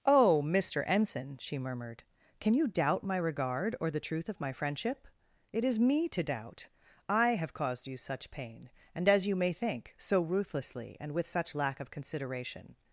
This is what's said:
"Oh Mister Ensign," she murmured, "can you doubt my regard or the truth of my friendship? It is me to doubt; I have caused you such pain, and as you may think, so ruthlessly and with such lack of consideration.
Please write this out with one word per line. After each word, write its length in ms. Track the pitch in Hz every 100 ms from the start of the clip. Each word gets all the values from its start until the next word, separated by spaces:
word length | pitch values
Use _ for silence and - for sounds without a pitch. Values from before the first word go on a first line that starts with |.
| -
"Oh 340 | 277 220 156
Mister 400 | 147 190 185 147
Ensign," 560 | - 190 220 127 135 135
she 220 | - 139
murmured, 460 | 131 123 120 117 _ _ _ _
"can 160 | 214
you 120 | 247 294
doubt 360 | 175 143 180
my 140 | 190 185
regard 580 | 165 143 127 127 202 -
or 120 | 165
the 80 | 151
truth 300 | - 160 170
of 100 | 196
my 120 | 139
friendship? 560 | 131 143 143 - 185 - _ _ _ _
It 100 | 226
is 140 | 254 220
me 320 | 247 285 330
to 140 | -
doubt; 460 | 151 120 113 - - _ _ _ -
I 220 | 208 240
have 180 | 220 160
caused 320 | - 139 123
you 120 | - 131
such 340 | - 135 -
pain, 400 | - 120 113 123 _ -
and 140 | 160 180
as 180 | 202 190
you 80 |
may 160 | 185 180
think, 440 | 170 233 123 - _
so 240 | - 190
ruthlessly 720 | 165 190 196 143 - 127 107 -
and 100 | 147
with 160 | 151 160
such 260 | 175 165
lack 280 | 143 143 135
of 100 | 139
consideration. 840 | - - 151 131 127 123 - - 123 _